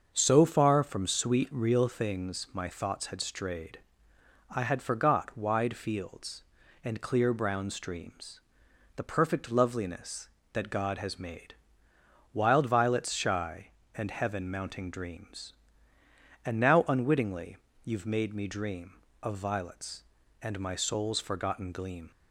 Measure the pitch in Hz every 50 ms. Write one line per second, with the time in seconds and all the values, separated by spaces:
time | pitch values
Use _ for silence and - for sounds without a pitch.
0 | _ _ _ - - - 131 147 165 160 - 156 143 143 143 147 139 - - 101
1 | 95 - - - - 120 123 123 135 - 151 127 110 113 120 123 127 120 - -
2 | 117 107 98 92 92 92 90 - - - - 95 90 85 - - 107 98 95 -
3 | - - - 95 - - - - 101 92 87 82 80 80 - - _ _ _ _
4 | _ _ _ _ _ - _ _ _ _ - 127 123 117 143 131 - - 120 110
5 | 151 151 139 98 - - - 117 104 107 107 113 117 120 113 - - 113 107 101
6 | 90 - - - - - - - _ _ _ _ _ - - _ - 120 113 107
7 | - - 135 123 120 123 120 113 113 101 98 98 98 98 - - - - 87 85
8 | 90 92 - - - - - - _ _ _ _ _ _ _ _ _ _ _ -
9 | 110 - - - 160 156 175 139 - - 117 120 127 123 120 120 101 90 85 -
10 | - - - - - - _ _ _ _ - 110 101 104 - 101 98 98 98 95
11 | 104 95 - 92 92 85 82 - - - - _ _ _ _ _ _ _ _ _
12 | _ _ _ - _ _ - 107 104 113 127 156 147 117 123 117 120 123 123 120
13 | - - - - - 117 95 90 85 82 82 90 98 - _ _ _ _ _ -
14 | 110 98 - - 123 110 104 98 92 92 92 95 95 - - - 92 90 - 95
15 | 90 87 82 - - - - - - - _ _ _ _ _ _ _ _ _ _
16 | _ _ _ _ - - - _ _ 131 113 113 120 135 156 170 - - 135 131
17 | 120 135 156 143 117 101 92 85 87 95 101 - _ _ _ _ _ 120 113 101
18 | 87 110 110 110 110 104 104 104 101 95 95 104 107 104 92 87 87 95 95 -
19 | _ _ _ _ - 117 104 95 98 101 104 98 90 85 - _ - - - -
20 | _ _ _ _ _ _ _ _ - 113 104 95 98 92 95 - - - - 107
21 | 107 110 110 - - - 101 87 - 98 95 - 98 90 87 - 92 92 90 85
22 | 82 80 _ _ _ _